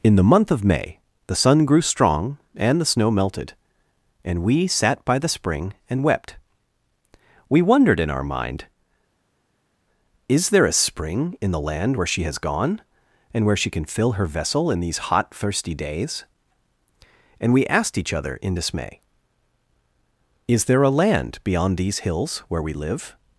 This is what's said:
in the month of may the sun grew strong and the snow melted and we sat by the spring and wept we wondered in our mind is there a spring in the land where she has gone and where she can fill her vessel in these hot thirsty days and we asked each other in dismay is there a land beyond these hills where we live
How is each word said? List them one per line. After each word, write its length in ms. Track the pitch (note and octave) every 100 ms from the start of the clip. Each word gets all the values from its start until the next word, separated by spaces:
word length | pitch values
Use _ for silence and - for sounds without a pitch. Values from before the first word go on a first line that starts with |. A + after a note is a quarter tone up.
in 120 | A2
the 160 | G2+ F#2+
month 180 | F#3+ A3
of 160 | C#3
may 320 | G2+ D2 G1+ - _ _ -
the 80 |
sun 280 | F#2 B2+ D3+
grew 180 | D3 D3+
strong 580 | D#3+ - A2 D2+ G#2 C#3+ _
and 260 | - A2+ D#3
the 80 | D#3
snow 220 | - G#2+
melted 420 | G2+ F#2+ - - - _ _ _ _ _ _
and 160 | - F2
we 240 | F#2 D3
sat 400 | F#3 - A2 C#3
by 140 | - C3
the 100 | D#3+
spring 460 | - F#2 D2+ F#2 - _
and 120 | B2+
wept 340 | D3 - - - _ _ _ _ _ _ _ _ _ _ _
we 120 | D3+
wondered 380 | F3 C4+ A#3 F2
in 100 | D#2
our 140 | C2+
mind 420 | C#2+ C2 A#1+ C2 - _ _ _ _ _ _ _ _ _ _ _ _ _ _ _ -
is 220 | C#3 F3+
there 160 | G3 G2+
a 80 |
spring 640 | - - - D#2 G2 E3+ -
in 120 | G2
the 140 | E2 D2
land 300 | D2+ G#2+
where 120 | B2+ E2+
she 180 | -
has 160 | D#2+ -
gone 420 | D#2 D2 B2+ G#3+ _ _ _ _ _
and 140 | A#2 G#2
where 100 | G#2
she 140 | G2+
can 140 | -
fill 280 | - - A#2
her 140 | G2 F2+
vessel 460 | D#2 D2+ C#3+ E3+
in 80 | F2+
these 260 | F2 D#2+ -
hot 200 | F2 -
thirsty 440 | - G#2 G2+ - D#2
days 480 | D2 D2+ C#3 - - _ _ _ _ _ _ _ _ _ _ _
and 140 | A#2
we 220 | B2+ - B2+
asked 200 | A#2+ -
each 160 | -
other 260 | D#2 D2 B1+
in 180 | G2
dismay 480 | F2+ - E2 A#1+ - _ _ _ _ _ _ _ _ _ _ _ _ _ _ -
is 160 | A#2
there 200 | - B2+
a 120 | C#3 C#3
land 440 | G3+ B2+ B1 -
beyond 320 | - F2 F#2 F2+
these 300 | F#2 - G2
hills 300 | E2 C3+ - -
where 140 | E2
we 100 | D#2
live 460 | D2 D2+ C3+ - _ _